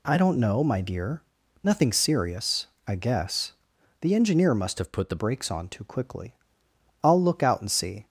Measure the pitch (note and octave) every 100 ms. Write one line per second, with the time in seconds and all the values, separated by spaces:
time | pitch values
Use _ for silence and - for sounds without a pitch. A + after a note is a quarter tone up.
0 | - D3+ F#3 C#3 A2 G#2+ D3+ G2 F#2 F2+
1 | F#2 D#3+ _ _ _ _ G3+ G#3 C3+ -
2 | - D3 F2 F2+ - - - _ - F#2+
3 | A#2 A2+ F#2 - - _ _ _ _ _
4 | E3 G#3 A3 E3 F3+ A2 F#2 - F#2 -
5 | F#2+ F#2 G#2+ C3 - E2 E2+ - G#2 -
6 | B2+ F2+ A2+ _ _ _ _ _ _ _
7 | D3 F3 F3 E3+ C3 G2+ G2+ - F2+ G#2
8 | -